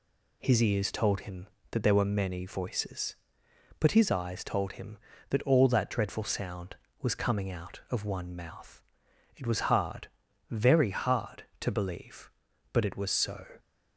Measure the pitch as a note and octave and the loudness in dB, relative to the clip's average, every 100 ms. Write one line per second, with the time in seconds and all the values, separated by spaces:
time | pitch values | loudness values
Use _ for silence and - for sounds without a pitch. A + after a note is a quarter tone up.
0 | _ _ _ _ - A#2 A2+ G2+ G2 - | _ _ _ _ 2 4 4 2 -2 0
1 | G#2+ G2+ - F#2 F#2 _ _ A#2 G#2+ G2+ | 2 2 -4 -10 -12 _ _ 0 4 4
2 | G2+ G2+ F#2+ F2+ F#2 - F#2 - - - | 4 0 0 -4 -6 -4 -4 -6 -8 -8
3 | - - _ _ _ _ _ - D3+ C3 | -8 -10 _ _ _ _ _ 0 4 4
4 | A2+ F#2 F2+ F#2 - G2+ G2 - G2+ G#2+ | 4 0 -2 -6 -2 -2 -2 -6 -12 -12
5 | - - - C#3 - C3 C3 A#2 F#2+ - | -18 -20 -4 -2 4 6 6 4 0 0
6 | G#2+ - G#2 - F#2 F2+ F2 - _ _ | 0 -2 -4 -4 -4 -6 -10 -14 _ _
7 | B2+ - - G#2+ F#2+ F2 E2 - - A2+ | -4 0 0 0 -2 -6 -10 -16 -6 -4
8 | G#2 F#2+ F2+ F2 E2+ - - - _ _ | -2 -4 -4 -8 -10 -12 -16 -20 _ _
9 | _ _ _ - A#2 A2+ - A2+ E2 - | _ _ _ -6 -2 0 4 2 2 -6
10 | - _ _ _ _ G#2+ B2 E3 G#2+ - | -14 _ _ _ _ 2 6 6 4 0
11 | - B2 - - - _ - G#2+ F#2+ F2 | 0 0 -2 -14 -20 _ -2 0 -2 -4
12 | - - - _ _ _ _ B2 G#2 G2 | -10 -18 -20 _ _ _ _ 0 0 -2
13 | G2 - - - - - _ _ _ | -2 0 -2 -6 -14 -20 _ _ _